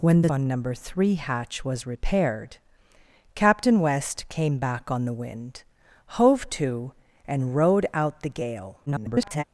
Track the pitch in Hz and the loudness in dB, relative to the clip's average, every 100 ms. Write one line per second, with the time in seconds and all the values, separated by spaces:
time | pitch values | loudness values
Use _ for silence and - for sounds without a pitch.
0 | 165 170 165 139 135 127 123 123 - 180 | 6 6 4 0 -2 -2 -4 -8 -8 0
1 | 196 185 139 123 117 - 135 127 123 120 | 0 0 -2 -6 -6 -8 -6 -6 -8 -2
2 | - 196 151 107 - - _ _ _ _ | 0 2 2 -2 -10 -20 _ _ _ _
3 | _ _ _ - 208 208 254 220 160 139 | _ _ _ 2 4 4 4 4 4 0
4 | - - - - 156 139 131 120 - 123 | -2 -10 -10 -4 -2 0 -2 -4 -4 -4
5 | 123 117 120 113 120 - _ _ _ _ | -2 -6 -10 -10 -14 -16 _ _ _ _
6 | _ - 247 269 - - 139 120 127 _ | _ 4 6 6 -2 -4 -4 -4 -8 _
7 | _ _ - 139 127 135 165 202 190 156 | _ _ -6 -4 0 2 4 4 0 -2
8 | 151 - 151 - 120 110 95 - - 143 | -4 -4 -10 -6 -8 -8 -14 -12 -6 -4
9 | 110 120 - 151 - | 0 -2 -2 -6 -4